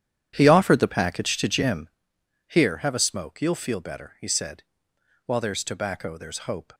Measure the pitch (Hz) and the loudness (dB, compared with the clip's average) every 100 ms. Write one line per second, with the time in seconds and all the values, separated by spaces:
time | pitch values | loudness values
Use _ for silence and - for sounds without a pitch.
0 | _ _ _ - 143 170 - 143 107 - | _ _ _ 4 8 8 6 4 4 0
1 | 87 - 104 - - - 135 85 80 _ | -2 -2 -6 -2 -2 0 -2 -2 -8 _
2 | _ _ _ _ _ 175 120 82 147 127 | _ _ _ _ _ 2 2 0 -4 -2
3 | - 104 80 - 156 170 - 104 82 71 | -4 -4 -10 -4 -4 -2 -4 -6 -6 -12
4 | - _ - - 82 78 _ _ _ _ | -14 _ -6 -4 -6 -12 _ _ _ _
5 | _ _ - 120 110 92 - 92 104 92 | _ _ -4 -2 -2 -6 -8 -6 -6 -6
6 | 92 82 80 - - 95 - | -10 -10 -12 -12 -8 -10 -10